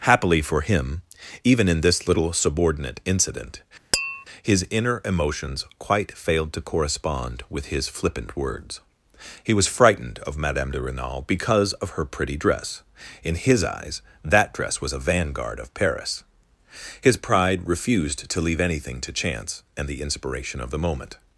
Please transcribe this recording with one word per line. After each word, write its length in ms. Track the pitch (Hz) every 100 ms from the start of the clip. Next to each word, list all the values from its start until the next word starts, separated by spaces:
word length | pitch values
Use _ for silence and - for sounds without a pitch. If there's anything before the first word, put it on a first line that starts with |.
Happily 400 | - 120 95 82
for 200 | 76 76
him, 420 | 76 92 65 76 _ - - -
even 240 | 123 123 95
in 140 | 80
this 260 | 87 85 -
little 240 | 85 82
subordinate 680 | 85 85 76 85 76 67 58
incident, 580 | - 92 - 65 62 - _ - _ - 1077 - - -
his 240 | - 95 90
inner 320 | 110 120 117
emotions 640 | 101 90 73 71 69 67 - -
quite 340 | - 104 95
failed 420 | - - 80 78
to 80 | -
correspond 800 | - 85 73 - 80 69 60 60 -
with 160 | - -
his 200 | 73 -
flippant 480 | - 90 - 57
words. 460 | - 67 55 - - _ _ _ _ - -
He 80 | -
was 140 | 104 95
frightened 540 | - 120 104 60 52
of 180 | - 73
Madame 320 | 76 67 67
de 100 | 65
Renal 420 | 64 64 62 65 69
because 480 | 92 - 107 101
of 160 | - 101
her 140 | - 73
pretty 320 | - 65 73
dress. 420 | 101 - - - _ - - -
In 120 | 82
his 280 | 82 131 123
eyes, 380 | 67 50 - - - _
that 300 | - 104 104
dress 260 | - 58 -
was 140 | 69
a 40 | 69
vanguard 600 | 69 87 78 62 57 55
of 160 | 52
Paris. 500 | - 92 - - - _ _ _ _ _ - - -
His 160 | 135 110
pride 500 | - 101 92 95 85
refused 640 | 85 - 113 73 - -
to 100 | 92
leave 200 | 82 101
anything 420 | 87 78 69 64
to 100 | -
chance 500 | 69 - 58 - - _ -
and 100 | 71
the 140 | 69
inspiration 600 | 71 - 65 62 64 -
of 100 | 60
the 80 | 76
moment. 400 | 85 73 - - _